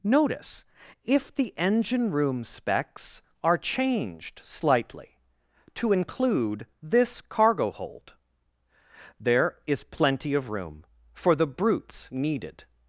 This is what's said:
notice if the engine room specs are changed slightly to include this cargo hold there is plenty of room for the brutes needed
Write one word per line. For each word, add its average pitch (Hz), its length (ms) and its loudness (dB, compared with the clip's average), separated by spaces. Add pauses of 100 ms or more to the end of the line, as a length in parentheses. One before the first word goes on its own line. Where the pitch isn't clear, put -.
notice 233 600 0 (380)
if 269 300 0
the 262 240 -2
engine 220 540 0
room 143 320 0
specs - 760 -4 (220)
are 170 140 4
changed 165 840 -4
slightly - 760 0 (560)
to 226 160 0
include 170 760 0 (140)
this 233 400 0
cargo 190 500 2
hold - 420 -12 (1040)
there 123 380 2 (100)
is 143 160 -2
plenty 139 500 0
of 131 180 -2
room 87 360 -8 (280)
for 175 220 4
the 151 120 0
brutes 180 640 -2
needed 131 520 -6 (240)